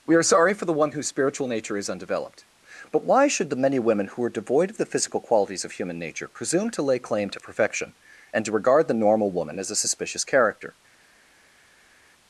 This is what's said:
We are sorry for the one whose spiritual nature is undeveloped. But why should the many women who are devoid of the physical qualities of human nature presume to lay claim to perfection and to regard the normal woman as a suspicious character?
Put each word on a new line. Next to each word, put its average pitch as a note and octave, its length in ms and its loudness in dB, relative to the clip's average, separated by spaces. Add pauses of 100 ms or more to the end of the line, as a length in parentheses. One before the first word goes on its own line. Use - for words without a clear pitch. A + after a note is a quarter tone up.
We D#3 120 4
are E3 80 6
sorry F3+ 320 4
for - 100 -8
the E3+ 80 0
one C#3+ 200 2
whose D3 120 -6
spiritual C3+ 420 0
nature A2 300 -4
is G2 120 -6
undeveloped. F2+ 580 -6 (440)
But D3+ 120 0
why B3+ 240 4
should F#3+ 240 -2
the C#3+ 40 -2
many C3+ 220 2
women G#2+ 300 2
who - 160 -6
are A#2 60 0
devoid C3+ 420 0
of A3 60 -16
the D#3+ 80 -2
physical - 360 -4
qualities G2 420 0
of F2 100 -10
human F2 260 -8
nature D2 280 -10
presume F#3 440 -4
to F#3 100 -6
lay C3+ 160 0
claim G#2 320 -4
to - 100 -12
perfection - 540 -4 (400)
and A2 120 0
to A2 60 -4
regard B2+ 360 4
the C#3 80 0
normal G#2+ 360 4
woman E2+ 280 -6
as F#2+ 100 -8
a G#2 60 -8
suspicious - 500 -4
character? - 520 0 (1500)